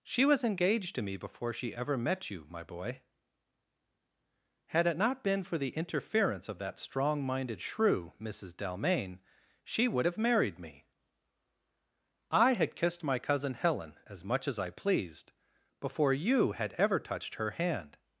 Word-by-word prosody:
She 255 Hz, +2 st, +3 dB
was 285 Hz, -2 st, +5 dB
engaged 200 Hz, -2 st, +2 dB
to -, -, -1 dB
me 100 Hz, -2 st, -4 dB
before 120 Hz, +5 st, -6 dB
she 120 Hz, 0 st, -5 dB
ever 130 Hz, +4 st, -1 dB
met 185 Hz, +11 st, -1 dB
you, 90 Hz, -7 st, -9 dB
my 85 Hz, -1 st, -9 dB
boy. 110 Hz, +11 st, -7 dB, 1.7 s
Had 170 Hz, +2 st, +3 dB
it 170 Hz, -2 st, +2 dB
not 250 Hz, +7 st, +1 dB
been 195 Hz, -2 st, +1 dB
for 170 Hz, -1 st, -3 dB
the 135 Hz, -3 st, -1 dB
interference 165 Hz, -, 0 dB
of 105 Hz, -4 st, -6 dB
that 95 Hz, 0 st, -6 dB
strong 145 Hz, +2 st, 0 dB
minded 130 Hz, -6 st, -3 dB
shrew, 95 Hz, -, +1 dB
Missus 105 Hz, -5 st, -8 dB
Dalmain, 95 Hz, -, -1 dB, 0.4 s
she 240 Hz, +3 st, +2 dB
would 125 Hz, -, +1 dB
have 175 Hz, 0 st, +1 dB
married 220 Hz, -, +3 dB
me. 80 Hz, -5 st, -14 dB, 1.5 s
I 240 Hz, +4 st, +7 dB
had -, -, 0 dB
kissed 175 Hz, 0 st, 0 dB
my 135 Hz, -4 st, +1 dB
cousin 140 Hz, 0 st, 0 dB
Helen, 115 Hz, -, -1 dB
as 100 Hz, -5 st, -13 dB
much 135 Hz, +4 st, -1 dB
as 135 Hz, -5 st, -1 dB
I 95 Hz, -3 st, -2 dB
pleased, 90 Hz, -, -2 dB, 0.5 s
before 145 Hz, -3 st, +2 dB
you 180 Hz, -, +3 dB
had -, -, -3 dB
ever -, -, +3 dB
touched -, -, -6 dB
her 110 Hz, -1 st, -2 dB
hand." 150 Hz, -, -2 dB
135 Hz, 160 wpm, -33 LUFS, -, 1.7 s, I